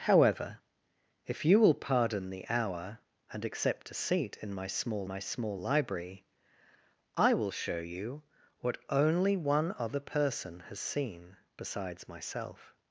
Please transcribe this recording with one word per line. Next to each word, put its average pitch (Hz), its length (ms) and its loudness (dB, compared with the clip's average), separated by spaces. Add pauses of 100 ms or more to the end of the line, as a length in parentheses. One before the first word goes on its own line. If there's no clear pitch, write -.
"However, 113 560 6 (640)
if - 180 -6
you 185 140 8
will 190 160 8
pardon 110 560 0
the 95 180 -10
hour 104 520 -2 (300)
and 110 140 -6
accept - 460 -2
a - 20 -12
seat 160 480 -2
in 101 100 -6
my 95 140 -4
small 101 420 -4
my 95 140 -6
small 104 420 -4
library, 101 680 -2 (880)
I 220 160 4
will 110 200 0
show 87 280 -4
you 98 420 -6 (380)
what 123 160 -2 (140)
only 170 480 4
one 156 400 2
other 120 220 -2
person 127 680 -2
has 104 100 -10
seen 90 600 -6 (180)
besides 92 500 -8
myself." - 680 -10 (160)